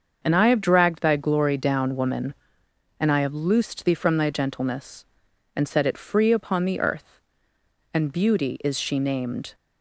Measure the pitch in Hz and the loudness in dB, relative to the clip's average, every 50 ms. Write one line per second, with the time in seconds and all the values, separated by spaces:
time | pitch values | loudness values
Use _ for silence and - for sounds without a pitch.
0 | _ _ _ _ _ 160 165 180 208 240 247 220 196 180 180 180 175 175 170 - | _ _ _ _ _ 2 2 4 4 4 4 2 2 4 4 6 6 4 2 0
1 | - 156 151 147 139 151 151 151 147 143 143 139 131 143 135 135 131 131 131 131 | 0 0 0 2 0 0 2 2 2 0 0 0 0 0 0 0 0 -2 -2 -2
2 | 127 127 127 123 123 135 - _ _ _ _ _ _ _ _ _ _ _ _ _ | -2 -2 -2 -2 -4 -6 -8 _ _ _ _ _ _ _ _ _ _ _ _ _
3 | 156 151 147 143 139 139 143 151 156 175 214 240 226 - - - - 180 170 - | 0 0 2 2 0 -2 -4 -4 -2 0 0 0 0 -2 -10 -4 -2 -2 -2 2
4 | - 175 160 156 151 151 143 - 139 135 - - 135 127 120 - - - - - | 0 0 2 2 0 -2 -2 -2 -4 -4 -4 -4 -4 -4 -4 -6 -10 -16 -20 -20
5 | - _ _ _ _ _ _ _ _ _ _ - 147 - - 156 143 143 - - | -20 _ _ _ _ _ _ _ _ _ _ -4 -4 0 0 0 0 0 -2 -4
6 | - - - 214 220 220 233 214 - - 190 180 180 190 185 - - - - - | -12 -2 0 2 4 4 2 0 0 -2 -2 -2 0 -2 -2 -2 -2 -2 -4 -6
7 | _ _ _ _ _ _ _ _ _ _ _ _ _ _ _ _ _ _ - 160 | _ _ _ _ _ _ _ _ _ _ _ _ _ _ _ _ _ _ -2 -2
8 | 156 143 135 170 196 226 220 190 143 127 123 - - 143 135 - - - 147 135 | -2 -2 -2 -2 0 0 2 0 0 -4 -4 -4 -4 -4 -4 -4 -6 -4 -2 -2
9 | 135 139 135 131 127 120 120 - 139 - - _ _ _ _ _ | -2 -2 -2 -2 -4 -6 -6 -8 -10 -12 -16 _ _ _ _ _